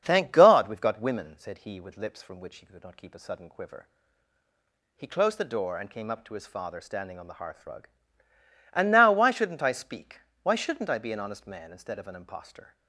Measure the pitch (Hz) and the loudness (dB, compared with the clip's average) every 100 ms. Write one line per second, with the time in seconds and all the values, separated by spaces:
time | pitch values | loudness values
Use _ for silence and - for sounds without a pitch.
0 | - 185 156 156 202 165 107 104 110 110 | 2 2 4 10 10 10 2 -2 -2 0
1 | 120 117 78 - - 95 107 95 90 98 | -4 -4 -8 -16 -16 -14 -14 -14 -14 -10
2 | 104 - - 92 90 - _ 95 92 - | -12 -12 -20 -16 -16 -18 _ -20 -20 -20
3 | 90 - - 90 85 - 87 - - _ | -20 -18 -12 -12 -12 -16 -16 -16 -20 _
4 | _ _ _ _ _ _ _ _ _ _ | _ _ _ _ _ _ _ _ _ _
5 | 139 180 214 208 190 113 92 87 101 110 | -10 0 0 0 -6 -4 -4 -6 -10 -12
6 | 110 113 - 104 - 101 90 85 - 101 | -8 -8 -10 -14 -12 -10 -10 -12 -10 -10
7 | 95 90 87 82 82 - - 60 - _ | -10 -14 -18 -14 -14 -14 -16 -18 -20 _
8 | _ _ _ _ _ _ _ - 202 220 | _ _ _ _ _ _ _ -2 4 6
9 | 226 202 247 247 208 160 139 123 - 98 | 6 6 2 2 -6 -2 -2 -2 -10 -14
10 | - - _ _ 180 226 - 311 196 120 | -14 -20 _ _ -2 -2 -2 -6 -4 -4
11 | 113 107 101 101 - 92 82 90 - 101 | -4 -6 -8 -12 -14 -16 -16 -16 -12 -10
12 | 95 92 90 92 - - - _ | -10 -16 -14 -16 -16 -20 -20 _